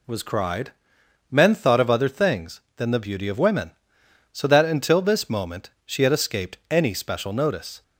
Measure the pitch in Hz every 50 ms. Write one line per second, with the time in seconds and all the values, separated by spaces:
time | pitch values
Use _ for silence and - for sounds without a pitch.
0 | _ - 117 107 - - - 107 95 90 87 101 131 - _ _ _ _ _ _
1 | _ _ _ _ _ _ 131 139 160 202 220 - - 139 120 120 127 117 120 117
2 | 135 135 - - 202 190 135 90 82 87 - - _ _ _ - 120 117 120 120
3 | 104 104 101 95 98 101 98 110 170 214 214 139 85 78 _ _ _ _ _ _
4 | _ _ _ _ _ _ _ - - 139 143 147 160 160 160 143 - - 160 185
5 | 185 202 214 214 - - 110 104 95 85 85 90 - - _ _ _ - - -
6 | 135 131 147 147 - - - 101 92 90 - _ _ _ 151 170 165 117 92 -
7 | - - 95 - - 101 101 123 151 156 104 80 - - - - _ _ _